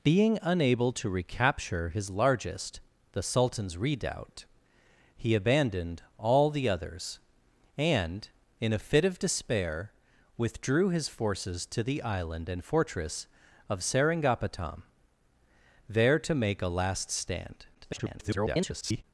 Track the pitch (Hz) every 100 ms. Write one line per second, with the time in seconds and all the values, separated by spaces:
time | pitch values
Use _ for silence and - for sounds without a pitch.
0 | 147 180 220 220 165 180 135 120 123 -
1 | 110 92 90 - 127 - - 87 85 95
2 | 98 98 131 123 87 90 - - - _
3 | _ 98 - 123 123 - 98 87 131 131
4 | 73 - 55 - - _ _ _ _ _
5 | _ - 117 110 98 143 131 95 85 85
6 | - - 110 135 151 147 123 90 87 87
7 | - - _ _ _ _ _ - 156 135
8 | 82 95 - _ _ _ 113 107 - 151
9 | 185 180 190 - - 110 85 78 104 _
10 | _ _ _ - 117 - - 143 196 170
11 | 143 - 110 95 101 87 - - 113 143
12 | 117 98 82 82 85 90 - 156 - -
13 | 78 - - _ - - - 98 - 131
14 | 151 170 143 117 101 - 80 80 - _
15 | _ _ _ _ _ _ _ _ - 104
16 | 117 156 - 156 107 101 90 87 92 95
17 | - - - 85 87 - - _ - -
18 | - - - 98 104 - 190 - - 107
19 | -